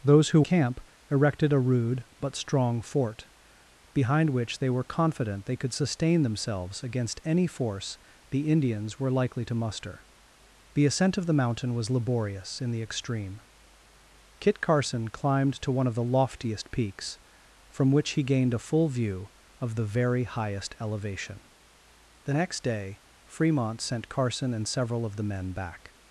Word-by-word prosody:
Those 145 +2 +8
who 160 - +8
camp 145 -5 +3 0.3
erected 150 +1 +4
a 140 - +6
rude 125 -1 +2 0.2
but 140 -1 -5
strong 125 -7 +1
fort, 110 -1 -2 0.7
behind 145 +3 +4
which 125 +1 -1
they 135 - +1
were 125 0 +1
confident 130 -11 -1
they 125 - -2
could 130 -1 -4
sustain 160 +5 +2
themselves 100 -4 -3
against 120 -4 -4
any 170 +3 +3
force 110 - -5 0.3
the 140 +3 0
Indians 115 -9 +1
were 135 -1 0
likely 125 -2 0
to 120 - -4
muster. 115 -3 -5 0.7
The 145 - +5
ascent 185 - +3
of 190 -4 -1
the 165 - +3
mountain 125 -3 +1
was 120 -2 -2
laborious 115 -6 -2
in 125 -2 -2
the 115 -1 -3
extreme. 110 -2 -6 1.0
Kit 205 0 +3
Carson 130 -7 +2
climbed 135 +3 +1
to 140 - -1
one 130 0 +2
of 120 - -2
the 120 - 0
loftiest 120 -5 0
peaks 110 -6 -4 0.5
from 135 -1 +3
which 145 +1 +4
he 150 - +1
gained 130 -2 +3
a 120 - 0
full 155 +8 +2
view 105 -7 -3 0.3
of 120 -3 -4
the 115 0 -1
very 125 +3 +1
highest 105 -3 -5
elevation. 105 -3 -6 0.9
The 140 - -1
next 170 +4 0
day 105 -6 -4 0.3
Fremont 135 -9 +1
sent 120 -4 -4
Carson 125 0 -1
and 110 -2 -4
several 120 -1 -1
of 105 -2 -7
the 110 - -5
men 95 -3 -5
back. 90 -1 -10
125 Hz, 160 wpm, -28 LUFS, 110-140 Hz, 1.0 s, Those